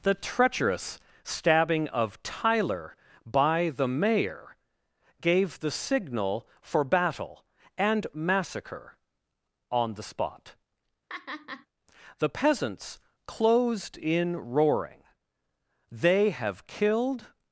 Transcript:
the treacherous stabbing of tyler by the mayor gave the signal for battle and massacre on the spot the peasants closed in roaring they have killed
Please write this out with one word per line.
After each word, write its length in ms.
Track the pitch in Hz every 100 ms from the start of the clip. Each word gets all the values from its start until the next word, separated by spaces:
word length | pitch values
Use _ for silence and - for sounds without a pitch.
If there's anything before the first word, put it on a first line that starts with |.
the 140 | 196
treacherous 800 | 190 - - 247 - 110 90 - - _ _
stabbing 640 | - - 170 160 160 160 156
of 320 | 120 110 -
tyler 720 | - - 226 226 165 92 78 - _ -
by 460 | 113 135 147 165 175
the 180 | 139 127
mayor 720 | 131 208 220 101 78 - - _ _ _ _ _ _
gave 380 | 165 180 190 -
the 100 | 151
signal 760 | - - 269 165 120 98 107 - _
for 220 | - 160
battle 640 | 131 180 175 - 85 78 _ _ - -
and 300 | 208 220 -
massacre 880 | 156 165 190 - 107 - - 58 _ _ _ _ _ _ _ _
on 240 | 123 113
the 100 | 104
spot 520 | 101 - 80 - - - _ _ _ _ _ 330 - 294 302 269 _ _ _ - - -
the 120 | 151
peasants 760 | - 294 285 123 95 - - _ _ -
closed 680 | - 220 233 247 220 - -
in 400 | 156 170 175 170
roaring 680 | 107 131 151 117 78 - _ _ _ _ _ _ _ _ _
they 400 | 113 170 190 208
have 360 | - 110 87 -
killed 680 | - 208 220 254 254 - _ _